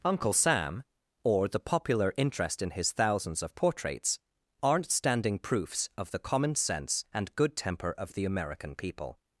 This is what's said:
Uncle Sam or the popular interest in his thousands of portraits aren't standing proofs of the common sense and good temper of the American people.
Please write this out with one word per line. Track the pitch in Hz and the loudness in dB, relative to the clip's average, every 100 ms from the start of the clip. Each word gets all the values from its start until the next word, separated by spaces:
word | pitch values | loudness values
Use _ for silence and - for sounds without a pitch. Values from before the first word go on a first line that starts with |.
Uncle | 180 190 107 | 0 2 2
Sam | 101 - 123 73 92 - _ _ _ | 4 4 2 0 -6 -12 _ _ _
or | 120 101 101 | 2 4 2
the | - | -2
popular | - 170 - 113 95 - | 0 -2 2 2 2 2
interest | 139 - 85 - | 0 0 -4 -2
in | 92 | -4
his | 92 87 | -2 -2
thousands | - 110 104 87 80 | 2 2 2 0 -4
of | 82 | -6
portraits | - 180 - - 71 - - _ _ _ _ | 0 0 0 -6 -4 -4 -4 _ _ _ _
aren't | 135 165 170 | 2 2 2
standing | - 139 120 107 101 | 0 2 2 2 -2
proofs | - 113 80 - - | 0 0 0 -4 -6
of | - 92 | -6 -6
the | - | -6
common | - 135 147 | 0 0 2
sense | 147 - 80 67 - - | 0 0 -2 -2 -4 -2
and | 95 95 | -4 -4
good | - 147 | 0 0
temper | - 95 87 87 85 | 0 -4 -2 -4 -4
of | 101 | -6
the | - | -4
American | 98 95 76 76 80 | -2 -2 -4 -6 -10
people. | 71 90 - 67 67 _ _ | -8 -8 -6 -10 -12 _ _